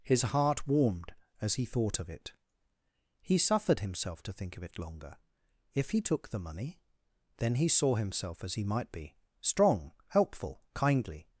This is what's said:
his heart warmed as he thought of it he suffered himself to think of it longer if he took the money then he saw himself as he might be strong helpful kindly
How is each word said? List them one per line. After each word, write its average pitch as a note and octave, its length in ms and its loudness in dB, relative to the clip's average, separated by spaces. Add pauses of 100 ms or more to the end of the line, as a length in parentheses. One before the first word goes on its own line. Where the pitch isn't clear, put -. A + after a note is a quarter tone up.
his B2+ 220 2
heart C#3+ 440 0
warmed A#2+ 460 2 (260)
as G#2+ 160 0
he B2+ 100 -2
thought A2+ 340 -2
of E2 100 -8
it - 240 -14 (880)
he F#3 160 2
suffered - 440 2
himself F#2 420 -6
to G2 100 -6
think F#2 240 -8
of F2 60 -10
it - 160 -10
longer D#2+ 380 -10 (560)
if C#3 180 -2
he A3 100 2
took - 280 -2
the G#2 100 -4
money F2+ 420 -8 (560)
then A#2+ 180 0
he D3+ 120 2
saw C#3 280 4
himself G2 480 -4
as F#2 120 -6
he G#2+ 80 -2
might G#2 280 -2
be D#2 240 -12 (260)
strong B2 520 2 (160)
helpful - 520 0 (140)
kindly C3 520 0 (140)